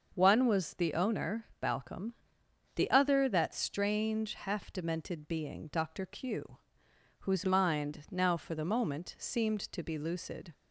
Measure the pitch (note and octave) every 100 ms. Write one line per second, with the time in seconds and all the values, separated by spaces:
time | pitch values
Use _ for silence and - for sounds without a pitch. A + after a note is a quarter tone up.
0 | _ - F#3 A3+ B3+ G3 E3+ - E3+ -
1 | G3+ F#3 C#3+ A3+ - - B2 B2 - -
2 | G#3+ - _ _ _ _ _ - E3 C4
3 | C#4 C#4 C4+ F#3+ D3+ - - - G3+ G#3+
4 | A3 A3 G#3+ - - G#3 - - E3 E3
5 | - E3 D3+ E3 D3 F2 E3 E3+ D#3+ -
6 | F#3 - B3+ F3+ - - _ _ _ _
7 | _ _ - F#3+ F#3+ F#3+ F#3 D3+ D3 D3
8 | - F3+ F#3 E3+ - D#3 D#3+ A#3 F#3+ C#3+
9 | F3+ - - A#3+ A3 G#3+ - - E3 D#3
10 | D#3 F3 - - F3 - _